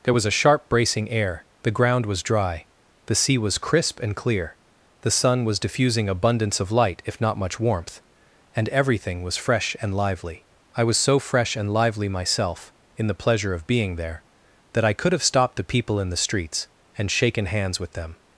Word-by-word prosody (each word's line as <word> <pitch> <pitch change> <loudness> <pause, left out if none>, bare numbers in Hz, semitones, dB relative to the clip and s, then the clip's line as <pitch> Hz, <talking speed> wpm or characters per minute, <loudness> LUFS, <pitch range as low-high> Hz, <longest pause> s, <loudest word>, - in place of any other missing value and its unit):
There 125 - +3
was 120 -3 +2
a 105 - +1
sharp 150 +6 +5
bracing 115 -2 +2
air; 95 -8 -2 0.2
the 115 - 0
ground 125 0 +3
was 100 -4 -3
dry; 95 -7 -1 0.4
the - - 0
sea 135 - +5
was 105 -6 0
crisp 160 - +1
and 105 -4 -4
clear; 100 -10 -3 0.4
the - - -1
sun 125 -1 +4
was 110 -3 0
diffusing 115 -1 0
abundance 105 +2 +1
of 100 - -4
light, 115 -7 +2
if - - -8
not 110 -2 0
much 95 +1 -5
warmth; 110 -7 -2 0.6
and 110 -1 -1
everything 115 -10 0
was 90 0 -3
fresh - - 0
and 105 -3 -4
lively. 95 -4 -4 0.3
I 115 - +3
was 115 -2 +3
so 140 +4 +5
fresh 120 -6 0
and 105 -1 -3
lively 110 -2 +1
myself, 90 -2 -2 0.2
in 110 - -3
the 100 -3 -4
pleasure 105 -5 +1
of 85 -2 -8
being 105 -8 0
there, 80 -1 -8 0.5
that 115 -1 +1
I 110 - +4
could 180 - 0
have 180 -6 +4
stopped 125 -1 +2
the - - -5
people 110 -4 0
in 95 -2 -3
the 85 - 0
streets 90 -7 -2 0.3
and 100 -4 -3
shaken 115 -3 +2
hands 95 -3 -2
with 90 -3 -9
them. 80 -1 -10
105 Hz, 200 wpm, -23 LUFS, 95-120 Hz, 0.6 s, sharp